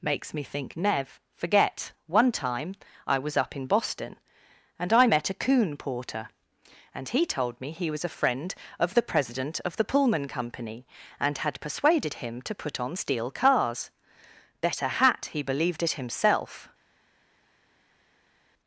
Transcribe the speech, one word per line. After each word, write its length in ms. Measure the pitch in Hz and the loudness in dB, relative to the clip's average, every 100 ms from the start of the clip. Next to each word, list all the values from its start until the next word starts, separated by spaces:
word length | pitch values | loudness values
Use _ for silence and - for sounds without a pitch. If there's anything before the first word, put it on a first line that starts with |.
Makes 320 | 160 147 - | -2 -4 -4
me 100 | 156 | -8
think 320 | 139 147 139 | -6 -8 -6
Nev' 440 | 160 202 156 135 - _ | -2 0 0 -2 -12 _
forget 560 | _ 175 202 143 - - _ - | _ 2 4 4 0 -14 _ 0
one 240 | 185 254 | 4 4
time 440 | - 127 123 165 196 - - | 2 -2 -2 -6 -10 -18 -14
I 140 | - 135 | -2 -2
was 180 | 147 143 | 0 0
up 180 | 127 | -2
in 120 | 139 131 | -4 0
Boston 500 | 220 - - 120 - _ _ _ _ _ _ | 0 0 -8 -10 -10 _ _ _ _ _ _
and 160 | 175 | 2
I 140 | 226 | 6
met 240 | 254 254 - | 6 4 0
a 40 | |
coon 420 | - - 269 190 143 | -4 2 4 2 -2
porter 520 | 143 123 127 113 110 _ _ _ _ - _ | -4 -6 -6 -8 -10 _ _ _ _ -20 _
and 160 | 127 135 | -8 -2
he 160 | 269 | 0
told 340 | 339 - 123 120 | 0 0 -2 -2
me 100 | 131 | -10
he 200 | 165 170 | -4 -2
was 120 | 151 | -2
a 60 | 165 | -4
friend 440 | - 139 123 175 - - - | 0 0 0 -6 -8 -14 -2
of 160 | 180 | 2
the 60 | 240 | 2
president 580 | - 156 131 123 135 - | 4 0 0 -2 -4 -4
of 140 | 180 - | -6 -4
the 80 | |
Pullman 420 | 214 285 269 170 139 | 2 4 4 2 -2
Company 580 | 139 120 - 113 113 - - - - | -6 -6 -6 -8 -10 -14 -20 -20 -4
and 180 | 143 147 | -2 0
had 240 | 156 - | -4 -4
persuaded 540 | - - 294 339 156 | -10 2 4 4 0
him 260 | - 120 120 | -6 -8 -8
to 140 | - | -8
put 240 | 214 147 - | -6 -6 -4
on 180 | 127 | -4
steel 360 | 175 - 123 120 | -4 -2 -2 -2
cars. 600 | - 269 247 123 117 - _ _ _ - - _ _ | 2 4 4 2 -4 -12 _ _ _ -20 -20 _ _
Bet 200 | 139 - | -4 -2
a 80 | 131 | -4
hat 420 | - 254 - - | 4 4 4 -6
he 100 | 151 | -4
believed 400 | 135 135 170 160 | -2 0 0 0
it 100 | 165 | -2
himself. 760 | - 123 - 214 147 - - - _ _ _ _ _ _ _ _ _ _ _ _ _ _ _ _ _ _ _ | -2 -6 2 2 2 -2 -14 -20 _ _ _ _ _ _ _ _ _ _ _ _ _ _ _ _ _ _ _